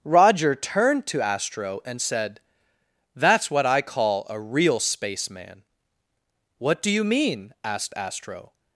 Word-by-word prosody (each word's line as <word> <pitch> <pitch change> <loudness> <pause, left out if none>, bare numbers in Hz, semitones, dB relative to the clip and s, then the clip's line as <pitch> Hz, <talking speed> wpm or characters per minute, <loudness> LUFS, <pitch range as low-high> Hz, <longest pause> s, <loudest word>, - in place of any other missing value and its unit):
Roger 165 -3 +6
turned 255 - +1
to - - -3
Astro 100 -1 -4
and 125 -1 -7
said, 105 -3 -3 0.8
"That's - - +4
what 140 -2 +2
I 135 +2 +3
call 105 -2 -1
a 110 - -8
real 135 +11 +1
spaceman." 95 -1 -4 1.0
"What 150 +7 -1
do 205 - 0
you 210 +1 +2
mean?" 220 - -1
asked - - -5
Astro. - - -9
135 Hz, 130 wpm, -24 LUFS, -, 1.0 s, Roger